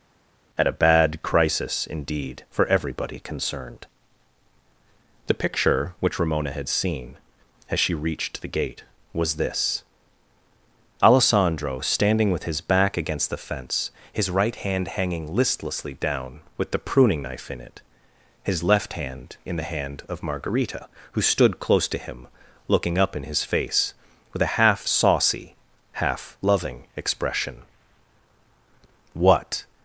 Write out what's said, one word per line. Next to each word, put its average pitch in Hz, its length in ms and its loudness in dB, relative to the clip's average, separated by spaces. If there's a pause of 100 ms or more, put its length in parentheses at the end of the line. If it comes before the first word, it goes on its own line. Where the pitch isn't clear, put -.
(580)
At 76 80 4
a 71 60 2
bad 80 500 4
crisis, - 640 0
indeed, 73 640 -6
for - 160 2
everybody - 520 0
concerned. - 680 -8 (1400)
The - 60 2
picture 80 680 0
which - 200 0
Ramona 78 320 0
had 69 180 -6
seen, 67 480 -4 (540)
as - 80 0
she - 160 0
reached 78 460 -4
the - 120 -8
gate, 71 300 -2 (300)
was 80 240 0
this: - 440 -2 (1200)
Alessandro, 92 800 4
standing 107 500 2
with 87 120 0
his 80 180 -4
back 95 380 2
against 78 320 -4
the - 60 -4
fence, - 520 -6 (240)
his 95 160 -2
right 98 260 2
hand 95 340 -2
hanging 85 460 -4
listlessly 76 600 -2
down, 69 460 -4 (180)
with 98 120 -2
the - 80 0
pruning 92 460 4
knife 64 260 -10
in 64 120 -8
it, - 200 -16 (640)
his 85 220 -2
left 101 300 2
hand 65 500 -8
in 87 100 -4
the 76 160 -4
hand 71 380 -6
of 85 120 -6
Margarita, 92 680 -4 (240)
who 110 80 0
stood - 400 2
close 98 260 2
to 78 120 -4
him, 62 280 -12 (400)
looking 90 320 2
up 95 160 2
in 71 80 -6
his 73 220 -4
face, - 500 -2 (380)
with 90 100 -2
a - 140 -2
half 107 280 2
saucy, - 720 0 (440)
half - 440 -4
loving 78 440 0 (100)
expression. - 680 -4 (1500)
What 87 520 4 (200)